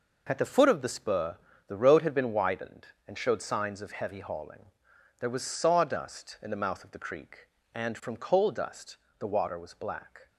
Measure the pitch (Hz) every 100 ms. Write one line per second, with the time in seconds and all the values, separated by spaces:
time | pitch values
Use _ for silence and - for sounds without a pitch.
0 | _ _ - 135 - - 285 226 123 -
1 | - 95 82 90 _ _ _ 98 127 156
2 | 160 135 123 107 92 95 - - - _
3 | - 101 - 110 - 113 104 101 104 -
4 | 104 98 90 82 76 - - _ _ _
5 | _ _ 123 123 - - 165 175 151 107
6 | 69 - - - 110 104 98 90 - 95
7 | - 82 64 - - _ _ 117 117 113
8 | - 113 - 185 202 107 78 - - -
9 | _ _ 107 101 87 87 85 - 90 80
10 | - - -